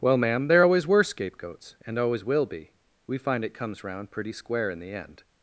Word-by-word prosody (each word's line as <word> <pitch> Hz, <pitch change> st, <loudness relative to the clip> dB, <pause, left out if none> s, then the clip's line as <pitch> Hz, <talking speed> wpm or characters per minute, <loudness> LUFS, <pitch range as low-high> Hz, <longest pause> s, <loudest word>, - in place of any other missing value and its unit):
Well, 130 Hz, +1 st, +4 dB
ma'am, 120 Hz, +3 st, +1 dB
there 175 Hz, +2 st, +9 dB
always 180 Hz, -2 st, +5 dB
were 205 Hz, +2 st, +7 dB
scapegoats, 90 Hz, -, -9 dB
and 115 Hz, +1 st, -6 dB
always 120 Hz, -3 st, 0 dB
will 140 Hz, +5 st, +1 dB
be; 80 Hz, -10 st, -13 dB, 0.3 s
we 130 Hz, -, -5 dB
find 130 Hz, -3 st, -2 dB
it -, -, -6 dB
comes 110 Hz, -5 st, -9 dB
round 100 Hz, +1 st, -10 dB
pretty 110 Hz, 0 st, -7 dB
square 115 Hz, +1 st, -4 dB
in 85 Hz, -, -10 dB
the 90 Hz, +3 st, -13 dB
end. 100 Hz, -6 st, -13 dB
120 Hz, 220 wpm, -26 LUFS, 100-135 Hz, 0.3 s, there